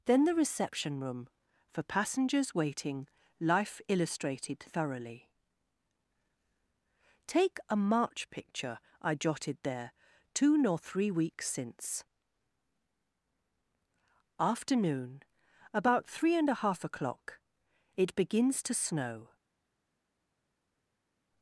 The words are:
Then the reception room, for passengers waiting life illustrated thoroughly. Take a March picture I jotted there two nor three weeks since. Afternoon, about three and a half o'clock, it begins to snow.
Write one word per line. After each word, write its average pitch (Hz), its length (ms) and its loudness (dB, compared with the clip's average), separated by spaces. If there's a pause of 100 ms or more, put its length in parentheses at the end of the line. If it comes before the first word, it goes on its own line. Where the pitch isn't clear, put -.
Then 247 180 6
the 349 100 4
reception 190 640 0
room, 123 300 -6 (380)
for - 160 -6
passengers 262 720 0
waiting 143 520 -2 (320)
life 175 480 0
illustrated 156 720 -2
thoroughly. 123 720 -6 (2000)
Take 359 320 2 (100)
a 214 60 0
March 214 540 2
picture - 500 -10 (220)
I 156 140 0
jotted 147 480 -2
there 123 300 -6 (400)
two 294 240 4
nor 208 220 4
three 202 320 0
weeks 165 380 -2
since. - 580 -8 (2250)
Afternoon, 156 840 0 (500)
about 240 340 2
three 330 280 2
and 311 140 4
a 247 80 2
half 196 280 -2
o'clock, - 560 -6 (560)
it 185 180 2
begins 226 480 2
to 254 120 -6
snow. 120 560 -4 (2000)